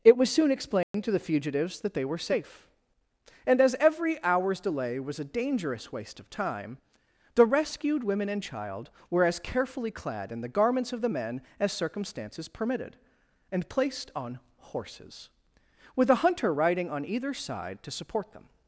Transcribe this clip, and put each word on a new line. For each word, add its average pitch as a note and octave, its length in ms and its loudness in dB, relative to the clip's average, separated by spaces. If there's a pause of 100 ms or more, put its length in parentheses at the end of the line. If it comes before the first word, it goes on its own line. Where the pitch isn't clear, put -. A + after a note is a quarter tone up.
"It A#3+ 140 12
was B3 140 2
soon D#4 200 4
explained G3+ 520 -2
to A#3 80 -2
the F#3+ 80 2
fugitives D3+ 640 -2
that G3+ 120 -4
they C3+ 120 -2
were D3+ 120 -4
safe, - 500 -6 (800)
and B3+ 160 6
as C4 140 6
every D#4+ 480 2
hour's F#3+ 360 2
delay C3 400 -2
was C3+ 200 -6
a D3+ 60 -6
dangerous F#3+ 680 -4
waste - 280 -10
of G#2 120 -20
time, A#2+ 480 -6 (560)
the A#3 100 10
rescued D4 580 0
women G3+ 240 -2
and G3+ 140 -4
child G#2+ 520 -10 (200)
were F3 140 4
as E3+ 160 0
carefully B3+ 500 -4
clad G#2+ 400 -8
in A#2 100 -8
the A#2+ 140 -10
garments B3 380 2
of A#3 80 -8
the A#3 80 0
men B2+ 340 -4 (180)
as G3+ 140 0
circumstances D#3+ 760 -6
permitted, - 500 -6 (540)
and F3+ 180 -4
placed - 460 -4
on B2+ 240 -8 (180)
horses, - 720 -12 (680)
with B3+ 160 4
a B3 100 6
hunter D#4+ 320 2
riding E3+ 400 0
on C#3+ 140 -6
either F#3+ 300 -6
side F#2+ 500 -10
to C#3 80 -12
support - 400 -8
them. - 160 -20 (200)